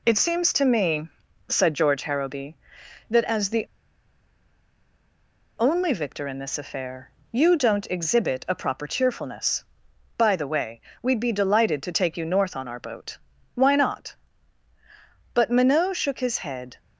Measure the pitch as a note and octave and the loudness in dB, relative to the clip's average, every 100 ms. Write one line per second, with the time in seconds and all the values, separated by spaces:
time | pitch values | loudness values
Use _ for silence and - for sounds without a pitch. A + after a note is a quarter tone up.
0 | - G#3+ - E4+ E4+ - C4+ A#3 F3+ D#3 | 2 2 0 0 0 2 2 4 2 -2
1 | D#3+ _ _ _ - - F3 D3 D3+ C#3 | -6 _ _ _ -6 2 2 4 2 2
2 | - C#3+ C#3 C#3 C#3 - _ - - - | -2 -4 -4 -8 -12 -14 _ -20 -20 -20
3 | _ A#3 - A3 G3+ A3+ - _ _ _ | _ 0 2 -2 0 -2 -4 _ _ _
4 | _ _ _ _ _ _ _ _ _ _ | _ _ _ _ _ _ _ _ _ _
5 | _ _ _ _ _ - A#3+ F4 F4+ F#3+ | _ _ _ _ _ 0 2 2 0 0
6 | D3 - C#3+ C3+ C3+ - C#3 C3+ B2+ C3 | -4 -4 -6 -6 -6 -8 -6 -6 -6 -10
7 | C3 _ _ A#3 E4 F4 A#3 G#3 - F3+ | -16 _ _ 2 4 4 4 2 -2 -4
8 | E3 A#3 D#3+ C3 - - D3 C3 D3 - | 0 0 0 -4 -4 -4 -2 -4 -6 0
9 | B3+ - C#3 A2 - - _ _ _ _ | 0 0 -10 -6 -4 -4 _ _ _ _
10 | _ - A3+ F#3 C#3 D3+ A2+ A#2 - - | _ 0 2 2 0 -2 -4 -10 -20 -4
11 | B3 A#3+ A#3+ G3+ G3 G#3 A3+ C#3+ F3+ E3+ | 0 0 0 0 2 2 2 0 -2 -2
12 | F3 E3+ D#3+ F#3+ F#3+ C3+ C3 A#2+ A#2 A2 | -2 -2 0 0 0 -4 -8 -10 -10 -12
13 | - - _ _ _ - C4 C#4 A3+ A2+ | -12 -18 _ _ _ 2 4 4 0 -2
14 | - - _ _ _ _ _ _ _ - | -14 -20 _ _ _ _ _ _ _ -20
15 | - _ _ - A#3 A#3+ B3+ D4 F#4 F#4 | -20 _ _ 0 2 4 4 4 2 -2
16 | - C4+ B3+ - D#3 C3 B2+ - _ | -4 -4 -4 -4 -6 -8 -10 -16 _